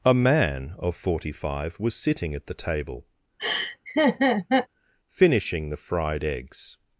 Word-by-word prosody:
A 130 0 +7
man 90 - +3
of 90 -1 -2
forty 80 -5 -4
five 75 +4 -5
was 115 +2 -1
sitting 100 - 0
at 70 0 -9
the - - -7
table, 75 -7 -5 2.0
finishing 105 - +3
the 75 - -6
fried 75 -3 -3
eggs. 65 -4 -6
80 Hz, 120 wpm, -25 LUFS, 75-110 Hz, 2.0 s, A